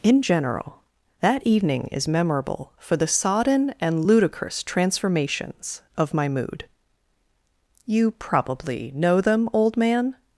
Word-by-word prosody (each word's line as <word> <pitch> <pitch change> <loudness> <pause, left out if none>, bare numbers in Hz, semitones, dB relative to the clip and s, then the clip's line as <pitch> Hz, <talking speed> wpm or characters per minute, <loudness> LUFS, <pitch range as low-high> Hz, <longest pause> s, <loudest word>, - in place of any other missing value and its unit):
In 255 +6 +6
general, 160 - -2 0.4
that 265 +2 +1
evening 200 - +2
is 135 +1 -3
memorable 155 -5 -2
for 170 - -1
the 160 - +1
sodden 240 - +2
and 165 -1 0
ludicrous 195 -2 +2
transformations 180 -5 -2
of 160 0 -1
my 145 -2 0
mood. 130 -3 -6 1.2
You 225 0 +1
probably 130 - -4
know 175 +5 +3
them, 220 +2 +2
old 220 +2 +2
man? 240 +3 +1
180 Hz, 120 wpm, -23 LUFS, 150-225 Hz, 1.2 s, In